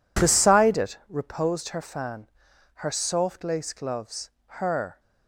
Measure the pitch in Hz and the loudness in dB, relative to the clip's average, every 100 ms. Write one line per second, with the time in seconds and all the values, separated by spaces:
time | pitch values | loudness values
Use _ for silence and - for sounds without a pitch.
0 | _ - 170 - 208 202 220 175 98 - | _ 2 4 6 6 8 6 4 -4 -6
1 | _ 151 - - 165 170 - 170 - 156 | _ -8 -8 -4 -2 -2 -6 -10 -8 -10
2 | 127 113 107 _ _ _ _ - 151 - | -8 -10 -16 _ _ _ _ -8 -6 -4
3 | - 175 180 - 170 160 - - 135 120 | -2 0 -2 -4 -4 -4 -6 -8 -6 -6
4 | 110 - - _ _ - 185 156 98 - | -8 -12 -14 _ _ -6 -2 -2 -4 -10
5 | _ _ | _ _